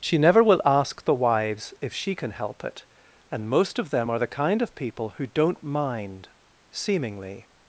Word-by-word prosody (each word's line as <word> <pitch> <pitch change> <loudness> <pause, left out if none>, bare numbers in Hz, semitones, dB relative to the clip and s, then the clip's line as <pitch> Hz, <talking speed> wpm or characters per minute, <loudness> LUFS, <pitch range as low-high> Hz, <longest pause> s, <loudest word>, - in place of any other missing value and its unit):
She 165 - +1
never 175 +9 +8
will 200 -6 +6
ask 140 -1 +2
the - - +4
wives 110 -3 0
if - - -7
she 195 -1 -3
can 120 -9 -7
help 100 - -8
it, - - -10 0.5
and 110 - -6
most 145 - +1
of 150 - -4
them 115 0 0
are 115 0 -1
the 120 - 0
kind 175 - 0
of 235 - -3
people 115 -5 -7
who 140 - -4
don't 155 +9 0
mind, 120 - -5 0.4
seemingly. 105 - -5
130 Hz, 185 wpm, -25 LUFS, 110-160 Hz, 0.5 s, never